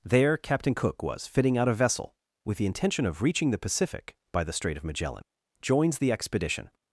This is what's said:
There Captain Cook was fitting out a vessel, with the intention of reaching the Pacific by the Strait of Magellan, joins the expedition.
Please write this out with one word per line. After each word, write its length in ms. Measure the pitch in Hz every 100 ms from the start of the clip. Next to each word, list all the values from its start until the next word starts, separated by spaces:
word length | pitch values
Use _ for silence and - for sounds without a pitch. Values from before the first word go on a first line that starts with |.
There 320 | - 123 139
Captain 380 | 156 - 139 143
Cook 300 | 123 110 -
was 240 | 76 60 -
fitting 320 | - 131 123
out 80 | 123
a 80 |
vessel, 400 | 110 123 - - _ _ _
with 140 | - 104
the 80 |
intention 400 | 101 - 196 -
of 160 | 110 76
reaching 300 | 127 - 151
the 80 | 104
Pacific 560 | - - 185 - - _ _
by 120 | 87
the 80 | 78
Strait 240 | - 90
of 80 | 73
Magellan, 380 | 78 76 76 52 - _ _ _
joins 380 | - 135 165 151
the 140 | 131
expedition. 580 | 110 - 104 80 - - _ _